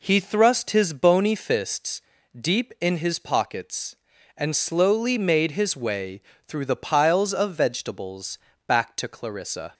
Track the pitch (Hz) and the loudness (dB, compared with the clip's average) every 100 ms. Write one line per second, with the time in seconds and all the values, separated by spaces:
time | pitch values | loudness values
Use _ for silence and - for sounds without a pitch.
0 | - 196 185 214 226 247 - 214 185 143 | 4 2 2 4 4 4 0 2 2 4
1 | 175 180 202 214 - 117 95 - - - | 4 6 2 -2 0 -2 -2 -8 -10 -12
2 | _ _ _ 123 156 208 240 - 175 175 | _ _ _ -6 0 0 -2 -4 -2 0
3 | 175 165 - 127 107 95 - - - - | -2 -4 0 0 0 -6 -10 -12 -12 -16
4 | _ _ _ - 151 151 - 165 190 220 | _ _ _ -6 -4 -2 -2 2 2 2
5 | 240 247 190 156 160 151 208 139 117 101 | 0 0 2 2 2 -2 -4 -2 -4 -4
6 | 95 95 _ _ _ 151 131 127 - 147 | -6 -10 _ _ _ -6 -2 -4 0 4
7 | 156 180 202 190 202 160 131 120 - 101 | 4 4 0 -2 -2 0 0 0 -8 -8
8 | 95 95 - - _ _ - 117 - - | -10 -10 -12 -14 _ _ 0 0 0 -8
9 | 123 - 117 101 90 - 80 | -10 -8 -8 -8 -8 -8 -10